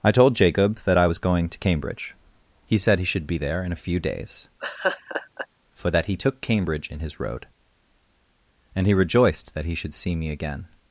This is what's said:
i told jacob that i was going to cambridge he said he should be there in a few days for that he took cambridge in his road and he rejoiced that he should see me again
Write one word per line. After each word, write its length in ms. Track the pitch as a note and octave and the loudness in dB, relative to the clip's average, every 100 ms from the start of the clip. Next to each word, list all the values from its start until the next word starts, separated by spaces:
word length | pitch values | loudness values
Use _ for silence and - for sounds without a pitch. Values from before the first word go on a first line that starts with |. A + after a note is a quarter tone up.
i 80 | G#2 | 4
told 240 | A2+ C3 | 6 6
jacob 440 | A#2 F#2 D#2+ G2+ A2 | 6 4 4 0 0
that 120 | - F2+ | 2 4
i 120 | F2 | 4
was 120 | E2 | 2
going 320 | F#2 F2 E2+ | 0 0 -2
to 80 | - | -2
cambridge 580 | G2 D#2+ B1 - - - _ _ _ _ _ | -2 0 -4 -10 -14 -18 _ _ _ _ _
he 100 | G#2+ | 0
said 220 | - F#2 | 2 2
he 100 | F2+ | 0
should 160 | F#2 D2+ | -4 -4
be 120 | E2 | -4
there 260 | C#2+ E2+ | -2 -4
in 80 | F2+ | -4
a 140 | E2+ - | -6 -2
few 120 | F2 | -2
days 500 | D2+ - - - - _ - - - - - - - - - _ _ | -2 -6 -10 -14 -16 _ -14 -4 -4 -4 -10 -12 -12 -16 -16 _ _
for 180 | - F2 | -6 -2
that 160 | E2 D#2+ | 0 0
he 100 | F#2 | -2
took 260 | C3+ - | -2 -2
cambridge 480 | - A2 E2 D#2 - | -2 -2 0 -4 -6
in 100 | D2 | -8
his 220 | D#2 - | -8 -6
road 260 | - A#1+ - _ _ _ _ _ _ _ _ _ _ _ _ | -8 -8 -12 _ _ _ _ _ _ _ _ _ _ _ _
and 120 | F#2+ F#2+ | -2 2
he 80 | |
rejoiced 580 | G2 F2 A#2+ A#2 - - | 4 4 4 4 2 -6
that 140 | D#2 D#2 | -8 -6
he 80 | |
should 180 | E2 D#2+ | -6 -6
see 220 | - F2+ | -6 -4
me 160 | E2 D#2+ | -4 -4
again 380 | D2 D2+ C#2+ F2 _ _ | -6 -8 -8 -12 _ _